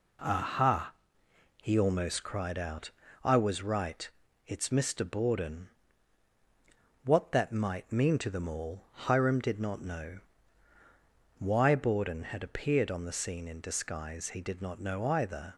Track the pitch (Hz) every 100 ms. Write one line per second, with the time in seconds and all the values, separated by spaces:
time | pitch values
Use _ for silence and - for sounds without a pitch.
0 | _ _ - 95 87 - 131 90 80 _
1 | _ _ _ _ _ _ - 110 98 92
2 | 85 - - 104 87 90 85 78 - _
3 | - - - 127 104 92 98 107 87 -
4 | - _ _ _ - 98 - 131 131 -
5 | 92 104 120 110 80 80 92 _ _ _
6 | _ _ _ _ _ _ _ _ _ _
7 | 131 160 - 131 104 110 101 92 - 113
8 | 143 151 110 92 85 78 80 95 - -
9 | - 127 131 131 120 107 107 95 90 85
10 | 80 95 _ _ _ _ _ - - _
11 | _ _ _ _ 98 110 135 143 123 104
12 | 95 82 80 104 - - 143 143 98 90
13 | 85 - - 87 85 82 87 - - 82
14 | 78 80 - 95 90 90 95 90 95 95
15 | 123 160 107 76 87